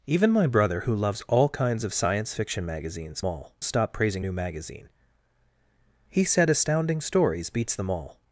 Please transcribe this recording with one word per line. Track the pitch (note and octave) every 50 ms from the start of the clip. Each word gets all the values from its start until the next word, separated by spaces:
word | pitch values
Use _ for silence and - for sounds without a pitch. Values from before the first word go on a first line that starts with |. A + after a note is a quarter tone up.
| _
Even | - D3 F3 G3+ A3+
my | A3 A3 F3+
brother | C#3 A#2 G#2+ G#2 F#2+ F2 F2
who | - B2+ A2+
loves | G2+ G#2 G#2 G2+ - -
all | - A#2+ A#2+ C#3 C#3+
kinds | - - C3 B2 A#2 A2 -
of | G2 -
Science | - - F2 G2 G#2 A2 - -
Fiction | - G#2+ - - G#2 F2
magazines | E2 D#2+ D#2 D2 D#2+ F2+ E2+ D#2+ D#2 D#2 - -
all | F#2 E2+ D2 - - _ _ -
stop | - - B2 A2 - -
praising | - A2 A2 F#2+ F#2+
new | F#2 F#2+
magazine. | F2+ F2+ F2+ F2+ D#2+ D#2 - - - C#2+ C#2+ - _ _ _ _ _ _ _ _ _ _ _ _ _ _ _ _ _ _ _ _ _ _ _ _
He | - F#3+ F#3+
said | - - F#3+ E3+ D#3+
Astounding | D3+ - - - D3+ D#3+ D#3+ D#3+ D#3+ D#3
Stories | - - - F#3+ F3 G#2+ D#2+ F2 E2+ -
beats | - A#2 A2+ - -
them | - G2 F#2+
all. | F#2 E2+ C#2+ C2 - _ _ _